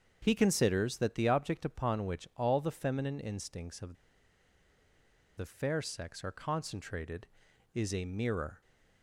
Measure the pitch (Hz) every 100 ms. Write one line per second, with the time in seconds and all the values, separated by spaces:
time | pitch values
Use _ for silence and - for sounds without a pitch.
0 | _ _ - 220 208 - 110 95 117 -
1 | 117 - 117 135 143 160 156 - 123 107
2 | 98 87 - - 120 135 151 - 135 135
3 | 135 143 110 101 - - 85 - 90 87
4 | _ _ _ _ _ _ _ _ _ _
5 | _ _ _ - 92 - 135 156 - -
6 | 85 - 92 - - 156 - 101 - 85
7 | 80 87 - - _ _ _ 120 104 95
8 | 90 92 120 98 78 - _ _ _ _